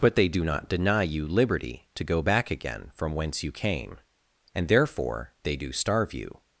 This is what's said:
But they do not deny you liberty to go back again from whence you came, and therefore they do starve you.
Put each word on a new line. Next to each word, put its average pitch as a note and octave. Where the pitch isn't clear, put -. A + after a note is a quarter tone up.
But B2
they G2+
do E2+
not D#2
deny G2
you D#2
liberty F2+
to -
go E2
back G2+
again A#1
from D#2
whence D#2
you D2+
came, G#2
and F2+
therefore C2+
they D2
do C2+
starve G#2
you. B1+